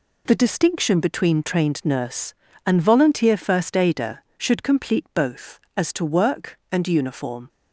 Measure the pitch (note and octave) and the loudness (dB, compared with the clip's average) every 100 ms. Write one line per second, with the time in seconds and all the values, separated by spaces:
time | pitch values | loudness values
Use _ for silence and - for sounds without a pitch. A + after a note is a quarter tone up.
0 | _ _ - G#3+ B3 - E4+ F4+ - F3+ | _ _ 0 2 2 2 0 0 0 0
1 | E3+ - F3 D#3 - F3 D3+ C#3+ D#3+ C3+ | 0 0 0 0 0 0 0 -2 -2 -2
2 | A#2+ - - _ _ _ - F3+ E3 A#3+ | -4 -8 -12 _ _ _ 0 2 4 4
3 | D4+ - A3+ G#3+ - F3+ - F#3 F3+ D3 | 4 4 2 2 0 -2 0 0 0 0
4 | A2+ - _ _ - A#3+ - C#4 - A3 | -6 -8 _ _ -2 -2 0 -2 0 -4
5 | - - C3+ - - - _ - - - | -2 -2 -2 -4 -18 -20 _ -4 -4 -4
6 | D#3+ E3 A3+ - - - _ F#3 F3 E3 | 0 2 2 -2 -10 -20 _ -4 0 0
7 | C3 - C3 A#2+ B2 _ _ | -2 -6 -10 -10 -14 _ _